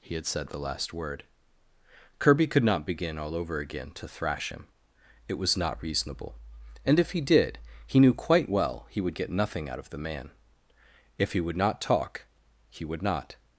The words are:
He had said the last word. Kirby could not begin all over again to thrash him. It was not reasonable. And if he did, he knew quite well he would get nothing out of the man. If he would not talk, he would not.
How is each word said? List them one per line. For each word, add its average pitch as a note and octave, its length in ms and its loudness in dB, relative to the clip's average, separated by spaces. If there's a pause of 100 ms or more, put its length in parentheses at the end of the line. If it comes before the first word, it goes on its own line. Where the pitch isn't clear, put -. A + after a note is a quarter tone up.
He - 140 -8
had D#2+ 100 -6
said D2+ 240 -4
the - 80 -10
last C#2 360 -6
word. D#2 300 -8 (960)
Kirby D3 280 6
could C#3+ 160 4
not F#2 220 2
begin D#2+ 320 -4
all D2+ 160 -6
over E2 260 -4
again C#2+ 360 -8
to - 120 -12
thrash D2+ 440 -4
him. - 180 -12 (600)
It E2+ 100 -2
was F#2 180 0
not E2+ 260 -2
reasonable. D2 540 -6 (500)
And D3 120 6
if E3+ 140 2
he E3+ 100 -2
did, C#3 380 4 (260)
he C3 140 4
knew C3 140 10
quite - 360 2
well D2+ 400 0
he G#2 120 -2
would F2 120 -2
get - 160 -4
nothing F2 400 -2
out C2 100 -6
of - 100 -16
the C#2+ 80 -10
man. D2 340 -8 (840)
If - 160 0
he F#2+ 60 2
would E2 180 -2
not G#2 240 2
talk, - 440 0 (440)
he - 140 -12
would D#2 180 -6
not. F2 340 -2 (220)